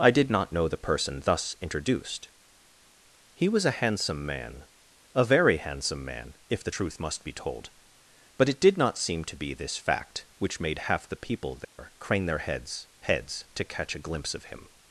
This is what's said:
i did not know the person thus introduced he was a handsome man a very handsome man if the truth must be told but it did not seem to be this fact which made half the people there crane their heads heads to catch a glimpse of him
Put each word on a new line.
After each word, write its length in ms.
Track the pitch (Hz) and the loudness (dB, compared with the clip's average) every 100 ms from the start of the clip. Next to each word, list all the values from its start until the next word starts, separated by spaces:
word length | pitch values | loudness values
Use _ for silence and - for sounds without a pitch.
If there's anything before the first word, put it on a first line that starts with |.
i 80 | 123 | 8
did 220 | 131 131 | 8 4
not 200 | 104 95 | 2 2
know 160 | 85 80 | 2 2
the 100 | - | 0
person 440 | - 76 - 69 | 0 0 0 0
thus 320 | 80 85 - - | 2 2 0 -8
introduced 680 | 85 76 80 127 - - - _ _ _ _ _ - _ - _ _ | -6 -2 0 -2 -2 -12 -14 _ _ _ _ _ -20 _ -20 _ _
he 120 | - 180 | -2 2
was 200 | 220 175 | 4 2
a 100 | - | 2
handsome 480 | 120 104 - 73 | 0 0 -2 -2
man 380 | 71 69 58 55 - - _ _ - | -4 -6 -8 -14 -18 -20 _ _ -2
a 100 | 131 | 0
very 340 | 117 143 165 82 | 4 6 6 4
handsome 460 | - 69 - 73 | -2 -6 -4 -6
man 320 | 67 60 64 - - | -8 -10 -14 -18 -6
if 140 | 113 | -4
the 80 | - | -4
truth 320 | - 90 - | -4 -4 -4
must 240 | 80 - | -6 -6
be 80 | 78 | -10
told 380 | - - 58 - - - _ - - - - | -8 -8 -8 -14 -20 -20 _ -20 -20 -20 2
but 120 | 135 | 2
it 120 | 131 | 6
did 160 | 185 190 | 4 6
not 220 | 123 - | 0 0
seem 260 | - 82 | -4 -2
to 120 | 82 73 | -4 -6
be 180 | 73 | -8
this 240 | 67 78 - | -6 -8 -4
fact 480 | - 64 - - - - | -2 -2 -2 -14 -14 -4
which 240 | 95 - | -4 -2
made 200 | 82 76 | -4 -4
half 280 | - 87 - | -2 -2 -2
the 80 | - | -10
people 380 | - 117 65 | -6 -6 -6
there 380 | 65 - - - _ | -8 -14 -16 -20 _
crane 280 | - 101 90 | 0 0 2
their 180 | 76 | -2
heads 440 | - 64 62 - - _ | -2 -6 -6 -12 -14 _
heads 440 | - 76 60 - - | 0 0 0 -12 -10
to 100 | - | -8
catch 300 | 98 - 82 | -6 -6 -6
a 100 | 73 | -6
glimpse 300 | 82 80 - | -6 -4 -4
of 100 | - | -8
him 240 | - - - _ _ | -12 -16 -18 _ _